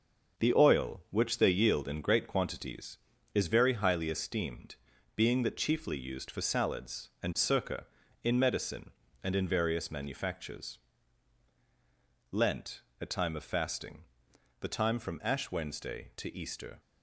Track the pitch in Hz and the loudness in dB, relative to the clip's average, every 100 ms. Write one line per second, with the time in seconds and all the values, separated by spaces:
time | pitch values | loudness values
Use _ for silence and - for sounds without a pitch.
0 | _ _ _ _ 120 - 147 90 64 - | _ _ _ _ 4 8 8 8 2 -8
1 | - 101 120 - 104 90 110 78 69 76 | -4 0 0 4 4 6 4 4 0 -2
2 | 76 110 - - 92 - 65 55 - - | 2 2 2 0 0 -4 -8 -10 -14 -18
3 | _ _ _ 104 87 113 127 117 98 87 | _ _ _ 0 2 4 4 4 2 2
4 | 80 78 - 110 80 60 - - _ _ | 0 -4 -4 -4 -4 -6 -16 -20 _ _
5 | _ - 113 254 226 - - 156 - 73 | _ 2 2 4 0 -2 -2 -2 -2 -4
6 | 64 64 - - - 127 98 62 - - | -4 -8 -8 -6 -2 0 0 -2 -8 -14
7 | - _ 90 - - 135 - - - _ | -14 _ -6 -2 2 2 2 -8 -8 _
8 | _ _ 120 123 131 101 - - - _ | _ _ 0 4 4 2 -4 -8 -12 _
9 | _ _ 95 95 92 90 85 82 - 76 | _ _ -2 0 2 2 2 0 -2 -6
10 | 71 69 95 - - 55 - - _ _ | -8 -4 -6 -6 -12 -12 -14 -16 _ _
11 | _ _ _ _ _ _ _ _ _ _ | _ _ _ _ _ _ _ _ _ _
12 | _ _ _ 101 113 65 - - _ _ | _ _ _ 0 2 0 -8 -16 _ _
13 | - - 87 78 - 90 80 - - - | -8 -2 -2 -2 -4 -4 -2 -6 -10 -16
14 | - _ _ _ _ _ 92 - 110 117 | -20 _ _ _ _ _ -8 -2 0 0
15 | - 82 107 135 - 87 76 - 65 58 | -4 -4 -2 -4 -2 -4 -4 -6 -8 -8
16 | 57 - - - 76 - 60 - _ _ | -12 -10 -8 -8 -8 -8 -12 -14 _ _